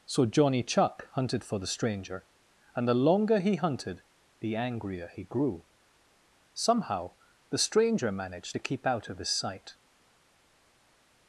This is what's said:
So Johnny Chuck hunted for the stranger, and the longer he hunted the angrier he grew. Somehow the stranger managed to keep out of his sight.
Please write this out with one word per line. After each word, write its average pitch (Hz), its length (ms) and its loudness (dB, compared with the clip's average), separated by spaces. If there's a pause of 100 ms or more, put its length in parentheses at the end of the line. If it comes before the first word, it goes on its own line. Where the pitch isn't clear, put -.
So - 200 2
Johnny 131 380 4
Chuck - 500 0
hunted 127 300 -2
for 107 160 -4
the 92 80 -6
stranger, 95 600 -4 (480)
and 120 120 0
the 123 60 4
longer 196 460 4
he 190 160 2
hunted 135 460 -4 (380)
the 107 160 -2
angrier 107 600 -4
he 98 80 -10
grew. 113 420 -2 (880)
Somehow 110 600 0 (340)
the 135 80 0
stranger 214 540 2
managed 95 460 -8
to 117 60 -4
keep - 260 -4
out 123 240 0
of 87 100 -10
his 87 100 -6
sight. - 480 -6 (1500)